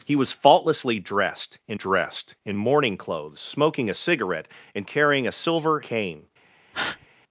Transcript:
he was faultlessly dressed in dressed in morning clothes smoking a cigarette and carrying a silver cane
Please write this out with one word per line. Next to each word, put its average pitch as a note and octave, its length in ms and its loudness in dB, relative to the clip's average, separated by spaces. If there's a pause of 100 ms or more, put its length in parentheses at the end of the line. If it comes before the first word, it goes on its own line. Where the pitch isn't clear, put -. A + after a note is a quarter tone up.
he D3 120 -2
was C3+ 160 0
faultlessly C#3+ 680 4
dressed F#2+ 680 -4
in G2+ 120 -8
dressed F#2+ 720 -2
in G2+ 120 -4
morning A#2+ 400 2
clothes D#2 440 -8
smoking C#3+ 500 0
a F#2 40 -4
cigarette G2+ 520 -2 (300)
and G2+ 100 -6
carrying C#3+ 400 2
a - 60 0
silver D#3+ 480 0
cane F2+ 480 -6 (1000)